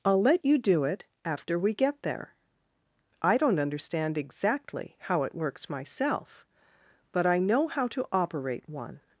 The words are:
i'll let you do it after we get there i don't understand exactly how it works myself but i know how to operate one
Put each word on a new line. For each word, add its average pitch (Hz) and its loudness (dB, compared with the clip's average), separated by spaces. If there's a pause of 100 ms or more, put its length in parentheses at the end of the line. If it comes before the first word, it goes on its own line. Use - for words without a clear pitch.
i'll 196 4
let 285 4
you 294 4
do 185 4
it 156 -2 (200)
after 170 -4
we 202 0
get 277 0
there 117 -6 (880)
i 196 4
don't 247 4
understand 147 -2
exactly 190 -4
how 170 -2
it - -6
works 160 -6
myself 175 -6 (680)
but 175 0
i 175 4
know 214 2
how 269 -4
to - -6
operate 147 -2
one 135 -12 (180)